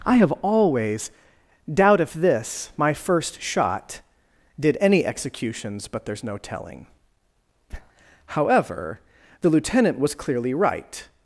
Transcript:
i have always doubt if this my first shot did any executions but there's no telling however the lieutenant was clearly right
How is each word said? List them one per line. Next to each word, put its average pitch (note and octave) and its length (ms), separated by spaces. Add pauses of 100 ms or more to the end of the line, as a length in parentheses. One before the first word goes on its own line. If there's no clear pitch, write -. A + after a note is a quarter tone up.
i B3 120
have F#3+ 140 (100)
always C#3 720 (600)
doubt G3 300
if D3+ 120
this D#3 640
my D3+ 160
first - 480
shot - 580 (600)
did C#3+ 200
any G3 260
executions A2 840
but - 180
there's G#2 180
no G#2 140
telling - 500 (1400)
however A2+ 720 (420)
the F3+ 80
lieutenant D#3+ 500
was C#3+ 160
clearly B2+ 380
right C3+ 520 (200)